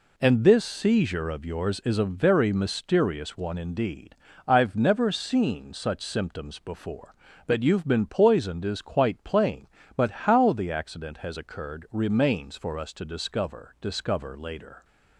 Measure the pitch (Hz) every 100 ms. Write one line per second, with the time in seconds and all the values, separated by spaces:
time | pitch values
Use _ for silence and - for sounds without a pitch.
0 | _ _ 131 120 131 233 - - 202 226
1 | 127 92 80 78 80 82 95 98 120 107
2 | 98 90 165 185 110 98 98 - - 180
3 | 120 73 73 - 87 87 85 87 110 69
4 | - _ - - - 127 117 101 131 208
5 | 233 - - 254 190 78 69 - 117 -
6 | - 117 92 - 73 - - 87 - 69
7 | - _ - - - 120 127 196 151 120
8 | 101 - 214 214 98 85 98 104 - -
9 | 123 - - 208 190 - - _ - -
10 | 120 - - 240 247 117 90 80 - 85
11 | 78 76 87 80 - - 73 78 - 110
12 | 107 107 143 95 69 - 92 78 78 -
13 | 80 82 - 113 90 57 - _ 107 -
14 | - 92 69 67 80 80 - - _ _
15 | _